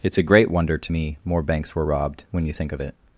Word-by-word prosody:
It's - - +2
a - - +5
great 105 +2 +7
wonder 80 -3 0
to 85 - -4
me 80 -3 -3
more 85 -1 -1
banks 75 0 -3
were 80 - -1
robbed 75 -1 -2
when 85 -3 -2
you 75 - -4
think 75 -1 -6
of 70 -2 -7
it. 70 - -7
80 Hz, 285 wpm, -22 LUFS, 75-85 Hz, -, great